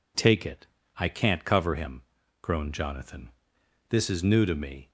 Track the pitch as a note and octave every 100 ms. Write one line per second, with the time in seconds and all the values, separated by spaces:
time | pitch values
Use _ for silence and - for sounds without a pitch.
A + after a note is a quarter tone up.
0 | _ - A#2 A2 E2+ - _ _ _ -
1 | F2 - A2+ E2+ - G2+ E2+ D#2 D2 B1+
2 | _ _ _ _ - D#2+ D2 D2 D2 C2+
3 | - C2+ C2 _ _ _ _ _ _ A2+
4 | G#2+ F2+ F#2+ A2 G2 D#2 C#2 C#2 -